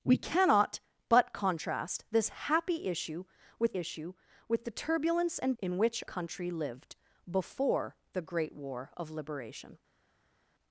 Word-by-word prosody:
We 255 - +7
cannot 335 - +5 0.3
but 240 +1 +7
contrast 185 -3 -1
this 225 -1 +4
happy 330 - 0
issue 170 0 -3 0.3
with 230 -2 +2
issue 175 0 -5 0.3
with 230 0 +1
the 235 - -4
turbulence 325 +6 +1
and 260 0 +1
in 180 -2 -2
which 230 +2 +2
country 175 0 -5
lived 145 -6 -6 0.3
before 190 +9 0 0.2
the 185 - -1
Great 165 -2 -2
War 135 -3 -8
of 170 -3 -6
Liberation. 150 -6 -8
185 Hz, 130 wpm, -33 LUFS, 160-245 Hz, 0.3 s, We